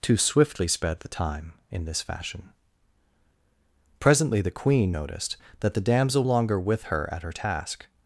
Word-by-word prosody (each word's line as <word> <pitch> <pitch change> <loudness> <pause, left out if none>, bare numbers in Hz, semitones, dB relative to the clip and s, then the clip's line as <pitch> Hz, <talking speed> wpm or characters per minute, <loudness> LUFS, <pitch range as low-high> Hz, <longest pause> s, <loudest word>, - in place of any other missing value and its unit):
Too 120 - +3
swiftly 145 -5 +4
sped 80 - -1
the - - -14
time 80 -1 -6 0.2
in 85 -3 -7
this 80 +1 -2
fashion. - - -9 1.5
Presently 140 -7 +5
the 90 -2 -3
Queen 130 -9 +2
noticed 75 -4 -5 0.2
that 105 - -1
the 110 - 0
damsel 130 +5 +3
longer 120 -5 +2
with 110 +4 -1
her 75 -2 -2
at 85 0 -9
her 80 - -8
task. - - -5
105 Hz, 155 wpm, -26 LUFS, 85-125 Hz, 1.5 s, Presently